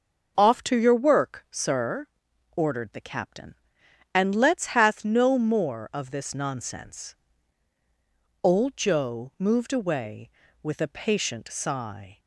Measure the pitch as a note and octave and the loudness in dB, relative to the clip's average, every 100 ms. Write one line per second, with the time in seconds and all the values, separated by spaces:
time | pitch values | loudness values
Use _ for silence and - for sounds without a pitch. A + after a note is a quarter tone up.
0 | _ _ _ - G#3 A#3+ - B3 A#3+ A#3+ | _ _ _ 4 4 4 0 2 4 4
1 | C#4+ A#3+ B2+ - _ - - C3 A#2 A3+ | 4 4 2 -8 _ -6 -2 -2 -2 -6
2 | D4 _ _ _ _ - D#3 B2+ A2 C3 | -10 _ _ _ _ -2 -2 -2 -8 -12
3 | - C3 G2+ - - - _ _ _ _ | -10 -8 -8 -14 -18 -20 _ _ _ _
4 | _ F#3+ F#3+ G3+ C#4 F4+ - B3 G#3+ - | _ 0 2 4 2 2 0 4 4 2
5 | G#3 A3+ B3+ C4 A3 A3+ D#3 A2+ A2 C#3+ | 0 2 4 2 2 0 0 -4 -8 -8
6 | C3 C#3+ - C3+ C#3 C3 - - - - | -6 -8 -8 -6 -6 -6 -10 -12 -14 -16
7 | - _ _ _ _ _ _ _ _ _ | -18 _ _ _ _ _ _ _ _ _
8 | _ _ _ _ F#3 F3+ C4+ - G#3 D#3 | _ _ _ _ 2 4 0 -2 0 0
9 | B2+ A#2 B2+ _ F#3+ A#3+ A#3 C4 F3+ D3 | -2 -6 -10 _ 0 0 0 -4 -2 -4
10 | G#2+ G#2+ A2+ _ _ _ D3+ D3+ - - | -6 -12 -18 _ _ _ -8 -4 -6 -4
11 | - G#3+ - A2+ - - - C3+ A2 G2 | -2 -2 -2 -6 -10 -8 -6 -4 -8 -12
12 | G2 G2+ | -16 -20